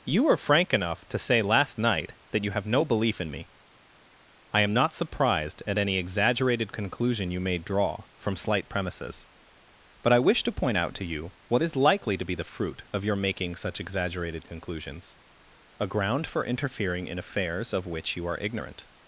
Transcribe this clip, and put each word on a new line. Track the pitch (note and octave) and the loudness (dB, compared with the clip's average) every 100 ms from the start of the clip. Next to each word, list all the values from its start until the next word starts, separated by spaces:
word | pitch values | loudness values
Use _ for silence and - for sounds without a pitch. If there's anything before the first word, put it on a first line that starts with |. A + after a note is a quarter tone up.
You | - D#3+ | 0 2
were | D#4 F3 | 4 2
frank | - D3+ F3+ | 4 4 4
enough | A2 F2 E2+ - | 0 0 -4 -6
to | - | -6
say | - A#2+ | 2 2
last | G2+ A#2 C#3+ - | 4 2 2 0
night | A#2 E2+ D#2+ - - | 0 0 -4 -14 -4
that | G#2+ | -2
you | G2+ | 0
have | G#2+ | -4
no | G#2 B2 | 0 0
belief | D#3 A2+ A#2 - | 2 2 2 0
in | D#2+ | -6
me. | D2+ E2+ - - - - - - - - - - | -6 -12 -20 -20 -20 -20 -20 -20 -20 -20 -20 0
I | G#2 | 2
am | G#2 | 4
not | A2 D#3+ | 4 2
surprised | - E3 - C3 F2 D#2 - - | 0 -4 2 2 2 -2 -6 -2
at | G2+ | 0
any | G2+ F#2+ | 2 0
exaggerated | F2+ F#2+ A2 B2 C3 A#2+ G#2+ | 0 2 2 4 2 2 -2
conclusion | - G2 - A#2+ A2 F#2 | -4 -8 -2 0 0 -2
you | F2+ | -2
may | F#2 F2+ | 0 -2
draw | E2+ G2 F#2 E2+ - | 0 0 0 -2 -12
from | - - F#2+ | -6 -4 -2
slight | - G#2 - | 0 0 0
premises, | G2+ F#2 - - - - - - - - - - - | -4 -4 -6 -10 -10 -16 -20 -20 -20 -20 -20 -20 -2
but | A#2 | 4
I | B2 | 6
wish | C#3+ A#3+ | 6 4
to | - | 0
point | - C#3 G2 | -2 0 2
out | E2 | 0
to | - | -4
you | F2+ D#2 E2+ - - | -6 -6 -8 -14 0
what | A#2+ | 0
is | E3 | 2
likely | C#3 C#3+ G3 - F#2 | 4 6 6 2 -2
to | |
be | E2 | 0
the | E2 | -2
fruit | - - F2+ - - | -4 -4 -4 -4 -6
of | G2+ | -2
your | G#2 G2 | 0 2
making | G2 - F2 F2 | 0 0 -6 -4
such | F#2+ - | -6 -6
exaggerated | E2+ F#2+ F2+ F2+ E2+ D#2+ | -4 -2 -2 -2 -4 -6
conclusions | - E2 - D#2+ C#2+ C#2 - - - - - - - - | -10 -12 -8 -8 -8 -12 -14 -16 -20 -20 -20 -20 -20 -6
a | G2 | -2
ground | G#2+ G2 B2+ D#3+ | 0 0 0 -2
for | E3 | -4
interfering | A#2 B2 C#3 - G2 F2+ F2+ | -2 -2 -4 -2 -2 -2 -4
in | F2+ | -8
affairs | - G#2+ F2+ F2 A#2 | -4 -2 -2 -2 -2
of | F#2+ F#2 | -2 -2
which | E2 - | -6 -4
you | - | -4
are | F2 E2+ | -4 -4
ignorant. | G#2 A2+ C2 - - - | -4 -4 -8 -12 -20 -20